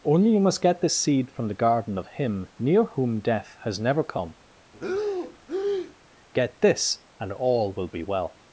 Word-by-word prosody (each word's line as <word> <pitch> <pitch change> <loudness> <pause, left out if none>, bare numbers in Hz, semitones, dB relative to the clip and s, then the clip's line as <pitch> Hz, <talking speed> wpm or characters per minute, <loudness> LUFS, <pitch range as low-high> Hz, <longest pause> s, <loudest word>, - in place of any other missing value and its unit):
Only 170 +9 +5
you 215 - +5
must 185 -2 +3
get 175 -1 +4
this 170 -3 +3
seed 135 -4 +2
from 120 -5 -5
the - - -4
garden 115 -2 +1
of 90 - -6
him 105 -10 -4
near 180 - +4
whom 125 - -2
death 105 -1 -2
has 110 -3 -4
never 135 +7 +2
come. - - -7 2.0
Get - - -1
this, - - +3
and - - -7
all 120 -6 0
will 90 -2 -5
be 85 +1 -8
well.' 80 - -4
125 Hz, 170 wpm, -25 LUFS, 105-160 Hz, 2.0 s, Only